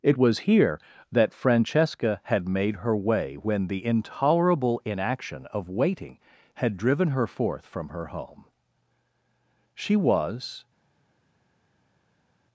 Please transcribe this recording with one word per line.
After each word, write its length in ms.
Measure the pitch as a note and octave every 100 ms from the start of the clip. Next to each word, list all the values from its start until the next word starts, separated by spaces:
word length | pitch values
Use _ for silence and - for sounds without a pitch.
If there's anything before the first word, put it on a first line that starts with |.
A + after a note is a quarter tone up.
It 160 | D3+
was 320 | C3+ B2 A2 -
here 320 | A3 A2 D2+ - - -
that 220 | A#2+ G#2+
Francesca 880 | - C3 A#2 A2+ D3+ D#3+ - A2+ G2+
had 220 | - G#2+ F2+
made 300 | F#2+ G#2 G2+
her 180 | A#2
way 400 | G#2+ G2 G#2+ C#2+
when 320 | C#2+ G#2+ G#2 F#2
the 180 | F#2+
intolerable 960 | A#2 A2+ - - C#3 E3+ F3 E3+ B2+ A#2
inaction 640 | - G2 G2 B2+ - C2+ C2
of 220 | G#2 F2
waiting 500 | F#2+ D#3 F#3+ C#2 B1+ _ _ _
had 220 | - B2 F#2+
driven 320 | A2+ C#3+ F3+
her 180 | C3 A#2
forth 380 | - A2+ C#2+
from 240 | - F#2 D#2+
her 180 | E2+ E2
home. 380 | E2+ C2 - - _ _ _ _ _ _ _ _ _ _ _ _
She 240 | - - G#3
was 680 | D3+ F#2 D#2 A#2 - - _ _ _ _ _ _ _ _ _ _ _ _ _ _ _ _ _ _ _